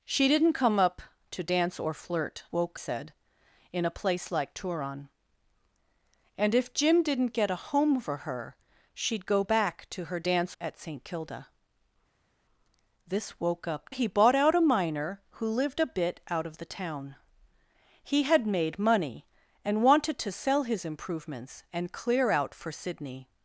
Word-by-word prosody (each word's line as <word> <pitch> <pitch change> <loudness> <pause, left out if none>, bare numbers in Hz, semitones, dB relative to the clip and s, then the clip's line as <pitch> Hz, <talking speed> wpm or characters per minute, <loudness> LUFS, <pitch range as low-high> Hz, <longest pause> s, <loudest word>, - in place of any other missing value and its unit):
She 275 -2 +4
didn't 310 +3 +5
come 235 -8 +3
up 180 -1 +3 0.3
to 180 - -5
dance 180 +1 0
or 155 - -2
flirt, 160 +1 -5
woke 170 0 -2
said, - - -6 0.6
in 175 -1 -1
a 170 - +1
place 180 -1 -2
like 140 - -2
Turon, 140 -6 -6 1.3
and 210 +3 +2
if 250 0 +2
Jim 325 +4 +5
didn't 255 -6 0
get 210 -4 +1
a 185 - -1
home 285 +4 +2
for 150 -11 -5
her 125 -5 -8 0.4
she'd 215 -5 -2
go 200 -1 +3
back 210 -3 0
to 180 -3 -7
her 175 0 -5
dance 180 +1 0
at 165 -2 -7
Saint 150 -6 -10
Kilda. 165 -4 -8 1.6
This 200 +2 -5
woke 170 0 -2
up 160 - -6
He 260 -3 -1
bought 215 +6 +6
out 300 +4 +5
a 350 - +5
miner 190 - +1
who 225 - -4
lived 270 +7 0
a 320 - +4
bit 180 -6 -2
out 165 -2 -1
of 160 -1 -13
the 170 - -9
town. 150 -6 -8 0.8
He 290 0 +2
had 285 -5 +4
made 170 -4 0
money 200 - +1 0.4
and 210 +2 +1
wanted 295 +4 +6
to 205 - -3
sell 270 +9 +1
his 230 -8 -3
improvements 155 -5 -8
and 175 +1 -4
clear 245 +2 +1
out 145 -2 +1
for 160 - -9
Sydney. 140 -6 -9
185 Hz, 165 wpm, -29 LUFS, 165-245 Hz, 1.6 s, bought